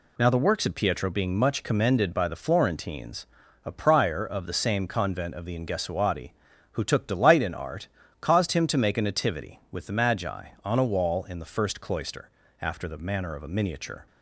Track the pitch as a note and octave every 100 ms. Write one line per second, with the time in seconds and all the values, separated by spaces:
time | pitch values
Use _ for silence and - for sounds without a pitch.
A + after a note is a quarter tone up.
0 | _ - A#2+ B2 D#3+ G#3+ - - G2 F2
1 | F#2+ G2 F#2 F#2+ C3+ C3+ - G#2+ A#2 C3
2 | F#2 F2+ F2 D#2 - E3+ A#2 D#2+ - D2
3 | A#1 - - - - _ - - - D#3
4 | F#2+ D#2+ A2 G2 F2+ F2 A#2 G2+ F#2 A#2+
5 | G2 F2+ F2 E2 E2+ E2+ E2 E2+ - F2
6 | G2+ D2 B1+ _ _ - _ - G#2 C#3+
7 | - F2+ C3 E3 G2 D2 C2+ E2+ - _
8 | - _ - E3+ F3 E3+ E3 C#3+ G#2+ G#2
9 | G#2 F#2+ A#2+ D#2 - - _ F2 - G#2
10 | A#2+ G#2+ E2+ G1+ - - G2+ A#2+ B2+ G2
11 | F2 F2 - F2 D#2+ - G#2 - - F2
12 | D2 - - _ _ _ E2+ D#2 E2+ D#2
13 | F2 G2+ F2+ D2 D2 G2 G2+ C#2 - G1+
14 | - _